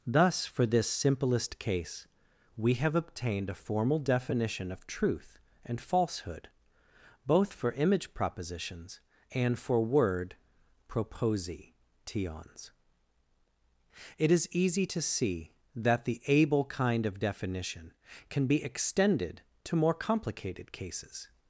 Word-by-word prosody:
Thus 175 Hz, +7 st, +5 dB
for 125 Hz, -, +1 dB
this 115 Hz, -1 st, +3 dB
simplest 125 Hz, -4 st, +1 dB
case 90 Hz, -6 st, -4 dB, 0.5 s
we 115 Hz, +3 st, +3 dB
have 155 Hz, +5 st, 0 dB
obtained 120 Hz, -, -2 dB
a 100 Hz, -, -6 dB
formal 110 Hz, -, 0 dB
definition 125 Hz, -8 st, 0 dB
of 95 Hz, -, -12 dB
truth -, -, -3 dB, 0.2 s
and 120 Hz, 0 st, -5 dB
falsehood, 180 Hz, +3 st, -1 dB, 0.8 s
both 180 Hz, +7 st, +4 dB
for 120 Hz, -, -1 dB
image 170 Hz, +7 st, +2 dB
propositions 90 Hz, -3 st, -6 dB, 0.3 s
and 120 Hz, -2 st, 0 dB
for 125 Hz, -2 st, +2 dB
word 95 Hz, -8 st, +2 dB, 0.5 s
proposi 100 Hz, -7 st, -3 dB, 0.3 s
tions. 85 Hz, -5 st, -7 dB, 1.5 s
It 155 Hz, +2 st, +3 dB
is 175 Hz, -2 st, +5 dB
easy 185 Hz, +2 st, +2 dB
to 170 Hz, -1 st, -4 dB
see 90 Hz, -, 0 dB, 0.2 s
that 120 Hz, +1 st, +2 dB
the 120 Hz, -1 st, -3 dB
able 145 Hz, 0 st, +5 dB
kind 120 Hz, -4 st, 0 dB
of 100 Hz, -2 st, -4 dB
definition 95 Hz, -5 st, -5 dB, 0.4 s
can 140 Hz, -2 st, 0 dB
be 145 Hz, +3 st, +3 dB
extended 195 Hz, -1 st, +1 dB, 0.2 s
to -, -, -3 dB
more 165 Hz, 0 st, +4 dB
complicated 220 Hz, +6 st, -4 dB
cases. -, -, -9 dB
120 Hz, 115 wpm, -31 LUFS, 100-155 Hz, 1.5 s, Thus